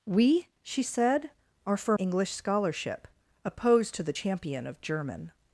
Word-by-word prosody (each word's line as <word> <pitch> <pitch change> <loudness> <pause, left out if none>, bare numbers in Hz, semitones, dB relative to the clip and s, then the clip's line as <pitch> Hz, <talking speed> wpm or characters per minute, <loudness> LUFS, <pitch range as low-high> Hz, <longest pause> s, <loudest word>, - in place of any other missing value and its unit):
"We," 250 - +5 0.2
she 270 - -2
said, 260 +5 +2 0.4
"are 200 0 +2
for 215 +1 +2
English 190 -2 +1
scholarship, 195 -5 -2 0.4
opposed 235 -2 +3
to 180 - -4
the 145 -3 -3
champion 160 - -4
of - - -11
German." 130 - -6
195 Hz, 140 wpm, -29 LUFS, 165-235 Hz, 0.4 s, We